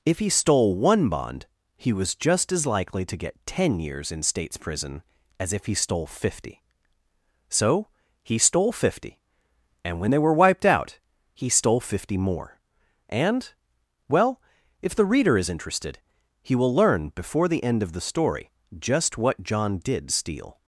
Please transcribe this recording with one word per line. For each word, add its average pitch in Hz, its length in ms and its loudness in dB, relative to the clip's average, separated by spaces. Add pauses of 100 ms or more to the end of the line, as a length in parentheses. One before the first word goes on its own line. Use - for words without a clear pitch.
If 139 140 2
he 214 120 -2
stole 123 460 4
one 160 340 4
bond 65 360 -4 (320)
he 120 160 0
was 95 220 -2
just 175 360 0
as 170 140 -2
likely 98 400 -2
to 92 120 -8
get - 280 -10
ten 151 340 0
years 73 320 -6
in 80 120 -6
State's - 340 -6
prison 73 460 -8 (360)
as 92 140 -4
if 101 140 -6
he 104 80 -2
stole 85 320 -2
fifty - 560 -8 (880)
so 151 380 2 (360)
he 113 140 0
stole 185 340 2
fifty, - 480 -4 (680)
and 85 140 -4
when 104 120 0
they 139 80 4
were 156 240 4
wiped 185 220 4
out 156 360 2 (340)
he 127 160 -6
stole 120 320 2
fifty - 340 -4
more 92 440 -4 (520)
and, 202 420 -2 (540)
well, 220 320 2 (420)
if 180 140 -4
the 214 80 4
reader 196 320 4
is 90 140 0
interested 80 480 -8 (440)
he 131 140 0
will 123 180 2
learn 131 360 2
before 160 400 -2
the 165 120 0
end 117 200 0
of 87 100 -4
the 87 80 -6
story 107 500 -2 (280)
just 127 400 -2
what 117 260 -2
John 104 360 -2
did 85 320 -6
steal. - 500 -8 (160)